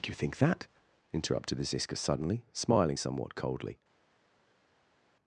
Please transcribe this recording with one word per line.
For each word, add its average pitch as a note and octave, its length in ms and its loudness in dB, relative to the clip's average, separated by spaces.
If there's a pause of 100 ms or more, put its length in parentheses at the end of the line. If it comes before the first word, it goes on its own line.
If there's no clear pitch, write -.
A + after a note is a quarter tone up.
"You - 80 -8
think - 240 -2
that?" - 300 2 (440)
interrupted C2 460 -2
the C2+ 80 -2
Ziska - 320 -4
suddenly, D#2+ 560 0
smiling E2+ 440 4
somewhat C2 400 -4
coldly. B1+ 440 -4 (1500)